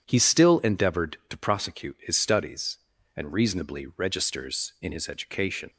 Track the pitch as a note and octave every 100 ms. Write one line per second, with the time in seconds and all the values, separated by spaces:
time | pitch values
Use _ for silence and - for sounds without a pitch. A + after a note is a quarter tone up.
0 | - B2 - - E3+ E3+ A2+ G2 F#2+ E2+
1 | D#2+ - _ - - G2+ - - C#2 -
2 | - A2 - G#2+ D2 B1 - - _ _
3 | _ - D2 F2+ A#2 F#2 C#2+ C#2+ C2+ -
4 | F#2+ F#2 - C#2 C2 - - _ E2+ D#2+
5 | D2+ - - - G2 - -